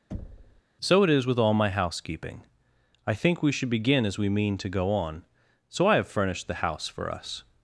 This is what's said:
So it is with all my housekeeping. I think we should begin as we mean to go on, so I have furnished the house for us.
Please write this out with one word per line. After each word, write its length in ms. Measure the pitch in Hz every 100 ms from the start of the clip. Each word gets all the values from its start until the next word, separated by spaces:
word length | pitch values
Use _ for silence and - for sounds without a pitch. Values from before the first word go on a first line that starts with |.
| _ - - - - _ _ _
So 220 | - 185
it 60 | 190
is 160 | 143 123
with 120 | 120
all 140 | 110
my 160 | 107 107
housekeeping. 800 | 98 87 - - 80 85 - - _ _ _ _ _ -
I 80 |
think 280 | 107 175 175
we 100 | 127
should 160 | - 131
begin 380 | 117 110 139 107
as 120 | 92
we 120 | 101
mean 260 | 104 104 98
to 120 | 104
go 240 | 95 92
on, 320 | 104 82 80 _ _ _ _ _
so 180 | - 190
I 100 | 170
have 120 | 98
furnished 400 | - 95 87 -
the 180 | 87 87
house 220 | 78 -
for 240 | - -
us. 320 | - - - _ _